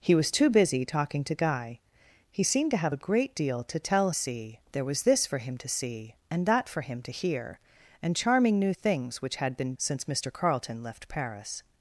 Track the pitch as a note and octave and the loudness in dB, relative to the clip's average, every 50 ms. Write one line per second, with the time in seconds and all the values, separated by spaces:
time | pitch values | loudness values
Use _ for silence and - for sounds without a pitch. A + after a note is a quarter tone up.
0 | - - F3 D#3+ D3+ - - - C#4+ D4+ A3 A3 F#3+ - - B2+ B2+ - - D3+ | 6 6 6 6 6 2 2 4 4 6 8 6 6 6 2 -2 -2 0 0 -2
1 | D3 - - C#3+ C#3 - D#3+ - E3 D#3+ C#3+ B2 A#2+ A#2 A#2+ - _ _ _ _ | -2 0 -2 -4 -2 -2 -2 0 2 0 0 -2 -4 -8 -12 -16 _ _ _ _
2 | _ _ _ _ _ _ _ - F#3+ - - C4+ D4+ D#4+ C#4 F3+ D#3+ D#3 C#3+ C#3 | _ _ _ _ _ _ _ 0 0 2 2 2 2 2 0 2 2 0 0 -2
3 | - - G3+ A#3 C4+ - _ - D#3 C3+ B2 A#2+ A#2+ - - D#3+ - - G3 G3 | -2 0 2 2 2 0 _ -2 -2 0 -2 -2 -6 -4 -6 -6 0 2 2 4
4 | G3 F#3 D#3 - - C3+ A#2+ A#2 A2 A2 A2+ _ _ _ - C#3+ C3+ C3+ C#3+ - | 4 2 0 -2 -4 -4 -6 -8 -10 -12 -16 _ _ _ -6 -4 -2 -2 -4 2
5 | - A#3+ C4+ B3+ - - - C3 A2+ C3 B2+ B2 - B2+ - - C3+ A#2+ A#2 A2 | 4 4 4 4 2 -2 -4 -4 -4 -6 -8 -8 -6 -6 -6 -4 -4 -6 -8 -10
6 | A2 A2+ - _ _ _ E3 F3 F3+ G3+ A3 B3+ B3 - - E3 C3 - B2 B2 | -12 -14 -18 _ _ _ -2 0 2 4 2 2 0 -2 -8 -8 -6 -6 -8 -8
7 | B2 - - - - F#3 D#3 B2 A#2 - - _ _ _ _ _ - - - _ | -8 -10 -8 -4 -2 -2 -2 -2 -6 -8 -14 _ _ _ _ _ -20 -20 -16 _
8 | - E3+ E3+ - - A#3 B3 B3+ B3 A3+ G#3 G3+ G3 G3 F3+ _ - G#3+ F#3 C#3 | -2 -2 -2 0 2 4 4 6 6 6 4 4 2 2 0 _ 0 0 0 0
9 | B2 B2 - - - C3 - - C#3+ C3 B2+ - C3 C3 C3 - - - C#3+ C3 | -2 -6 -8 -8 -6 -6 -4 -2 -2 -4 -2 -2 -4 -4 -4 -4 -4 -4 -4 -4
10 | - - C#3 - - C3 - - F3+ F3 C#3+ B2 - - A#2 A2+ A#2 A#2 A2 - | -4 -4 -4 -4 -4 -6 -6 -2 0 0 0 0 -4 -6 -10 -8 -10 -10 -12 -14
11 | - _ - D#3 C3+ A#2 G#2+ G2+ G2+ - - - _ _ _ _ | -16 _ -6 -6 -6 -6 -8 -12 -12 -12 -14 -14 _ _ _ _